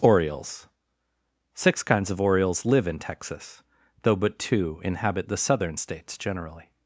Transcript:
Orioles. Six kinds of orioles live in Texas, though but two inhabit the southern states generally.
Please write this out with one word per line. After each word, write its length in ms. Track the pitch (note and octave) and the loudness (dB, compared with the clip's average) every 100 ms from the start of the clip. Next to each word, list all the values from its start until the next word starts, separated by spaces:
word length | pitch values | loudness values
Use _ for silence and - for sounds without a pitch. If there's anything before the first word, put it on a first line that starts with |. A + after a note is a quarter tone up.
Orioles. 640 | A#2 G2 D#2 C#2+ - - - _ _ _ _ _ _ _ _ | 8 6 2 -4 -12 -16 -20 _ _ _ _ _ _ _ _
Six 300 | - F#3 - | 0 0 0
kinds 260 | - G#2 G2 | 0 0 2
of 100 | F#2 | 0
orioles 460 | G2 F#2+ F#2 F2 | 2 4 2 0
live 220 | A2+ C3+ F2 | 2 2 2
in 100 | D#2+ | -6
Texas, 640 | - - - - - - _ _ _ _ | -10 -12 -12 -12 -14 -20 _ _ _ _
though 140 | A#2 | 2
but 240 | G2 G#2 - | 2 0 -2
two 420 | - A2 E2+ D#2+ | -2 0 0 -4
inhabit 460 | G2 F2 A2 F#2+ - | -6 -2 -2 -2 -4
the 80 | G#2 | -4
southern 420 | - C3 F2 | 0 0 0
states 440 | D#2 - E2 - - | -6 -10 -12 -12 -8
generally. 500 | G#2+ F#2 E2 E2 - _ | -6 -6 -8 -14 -20 _